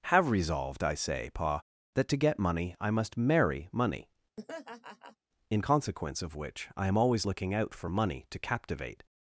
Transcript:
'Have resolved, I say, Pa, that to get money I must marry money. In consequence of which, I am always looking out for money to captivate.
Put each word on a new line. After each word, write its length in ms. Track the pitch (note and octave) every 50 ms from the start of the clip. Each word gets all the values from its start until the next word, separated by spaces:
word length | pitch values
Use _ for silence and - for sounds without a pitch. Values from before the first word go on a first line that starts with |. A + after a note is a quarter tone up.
| -
'Have 240 | - F3 F#3 F3+ C#3
resolved, 540 | A2+ F#2+ E2+ D#2 D#2+ C#2 C2 C2+ C#2 - F2+
I 120 | D2+ D2+
say, 340 | - - - D2 B1 A#1 - _
Pa, 280 | - E2 D2+ D2 D2+ - _ _ _ _ _ _
that 120 | C3 C3 -
to 80 | D3
get 220 | C#3 D3+ D3+ - -
money 360 | G2 F2 E2+ E2 F2 F2+ F2 _
I 120 | - G#2
must 260 | A2 A2 A2+ - -
marry 520 | A#2+ A#2 C3 D#3 E3 B2+ E2 C2+ C2+ D#2+ F#2
money. 380 | - A2+ B2 G#2+ C#2+ G1+ - _ _ _ _ _ _ - - - E4 E4 B3 - A#3 A#3 - - A3 _ - - A3+ _ _ _ _ _ _ _
In 100 | A2 G#2+
consequence 640 | F#2+ - C#3+ D3+ - - F2+ - E2 D2 C#2 -
of 140 | F2+ D#2 -
which, 320 | D2+ D2+ C2+ - - - - -
I 100 | - G2
am 100 | F#2+ F#2+
always 300 | G#2+ A#2 B2+ A#2+ G#2+ -
looking 300 | G2+ F#2+ - G2 F#2 G2+
out 200 | G#2+ A2 - -
for 160 | - - E2+
money 380 | F2+ G#2 A2 F#2+ C#2+ B1+ - _
to 80 | - -
captivate. 640 | - - A#2+ A#2+ - - E2 C#2 C2+ A#1+ - _ - _ _ _